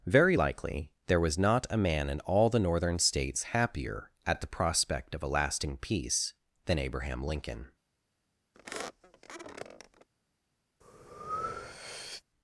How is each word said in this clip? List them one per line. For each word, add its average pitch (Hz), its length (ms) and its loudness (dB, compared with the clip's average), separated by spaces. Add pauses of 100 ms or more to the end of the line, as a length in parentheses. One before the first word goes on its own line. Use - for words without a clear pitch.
Very 160 300 6
likely 76 600 0 (140)
there 90 120 6
was 82 200 2
not 107 300 4
a - 80 0
man 78 320 4
in 73 120 -4
all 107 280 4
the 117 100 4
Northern 85 400 2
States - 560 0
happier - 580 -2 (160)
at 85 160 0
the - 40 -8
prospect - 680 -2
of 76 100 -6
a 69 40 -4
lasting 71 500 -2
peace - 560 -2 (320)
than 85 120 2
Abraham 65 460 -4
Lincoln. 69 460 -6 (4000)